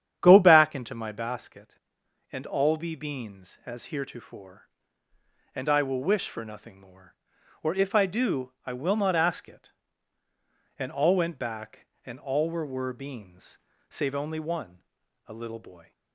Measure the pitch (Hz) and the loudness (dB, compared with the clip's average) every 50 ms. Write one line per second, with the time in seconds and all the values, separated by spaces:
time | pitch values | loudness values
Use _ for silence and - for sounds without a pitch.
0 | _ _ _ _ - 180 185 208 175 185 160 156 156 - - 135 120 - 123 117 | _ _ _ _ 10 10 10 12 12 10 10 10 8 6 0 -10 -8 -8 -8 -6
1 | 113 110 104 104 113 117 123 117 - - _ 107 107 _ _ _ _ _ _ _ | -6 -8 -6 -6 -6 -6 -6 -6 -8 -14 _ -20 -20 _ _ _ _ _ _ _
2 | _ _ _ _ _ _ - 135 135 - 196 147 139 151 160 156 170 170 160 135 | _ _ _ _ _ _ -10 -10 -8 -4 0 2 2 2 2 0 -4 -8 -8 -6
3 | 151 147 143 135 117 107 98 95 95 - - _ _ 127 120 123 - - 156 143 | -8 -8 -6 -6 -8 -10 -12 -14 -16 -18 -18 _ _ -12 -10 -10 -10 -6 -6 -6
4 | 139 - - 120 - - - 107 95 92 92 104 _ _ _ _ _ _ _ _ | -6 -6 -10 -14 -14 -14 -16 -16 -16 -16 -20 -20 _ _ _ _ _ _ _ _
5 | _ _ _ _ _ _ _ _ _ _ _ 135 131 147 147 147 143 135 135 127 | _ _ _ _ _ _ _ _ _ _ _ -6 0 2 2 2 2 0 -2 -2
6 | 135 170 208 190 - - - - 113 110 107 107 - 117 95 95 98 95 92 92 | 0 0 0 0 -2 -8 -10 -10 -10 -10 -12 -14 -14 -20 -20 -20 -20 -20 -20 -20
7 | 92 92 _ _ _ _ _ _ _ _ _ _ - 156 185 190 196 196 - 214 | -20 -20 _ _ _ _ _ _ _ _ _ _ -4 -2 0 0 0 2 4 2
8 | 196 185 160 226 254 226 160 131 127 - _ _ _ 135 123 123 139 175 208 220 | 2 2 0 -2 0 0 0 -2 -4 -8 _ _ _ -10 -8 -4 -2 -2 0 0
9 | 202 190 175 165 160 175 - - - - 95 - _ - _ _ _ _ _ _ | 0 0 2 2 2 2 0 -2 -14 -16 -20 -20 _ -20 _ _ _ _ _ _
10 | _ _ _ _ _ _ _ _ _ _ _ _ _ _ _ - 135 - 151 139 | _ _ _ _ _ _ _ _ _ _ _ _ _ _ _ -8 -8 -8 -2 2
11 | 143 175 190 185 165 170 156 127 127 117 110 110 110 - - - _ _ _ _ | 2 4 4 2 0 -2 -4 -4 -6 -6 -4 -6 -10 -14 -18 -20 _ _ _ _
12 | _ 131 120 139 - 139 131 147 156 165 165 170 156 143 131 131 131 127 123 117 | _ -14 -14 -12 -6 -2 0 0 0 0 -4 -6 -6 -6 -6 -6 -6 -6 -6 -8
13 | 135 143 135 113 101 90 87 90 - - - _ _ _ _ _ _ _ - - | -10 -10 -10 -12 -14 -16 -20 -20 -20 -20 -20 _ _ _ _ _ _ _ -6 -4
14 | 151 135 131 143 147 156 160 156 156 156 170 160 113 87 90 90 _ _ _ _ | -4 -2 -2 -4 -6 -4 -6 -6 -6 -6 -6 -6 -8 -12 -16 -20 _ _ _ _
15 | _ _ _ _ _ - 110 113 117 113 113 113 101 101 90 85 85 _ _ _ | _ _ _ _ _ -16 -10 -10 -8 -8 -8 -10 -12 -16 -20 -20 -20 _ _ _
16 | _ _ | _ _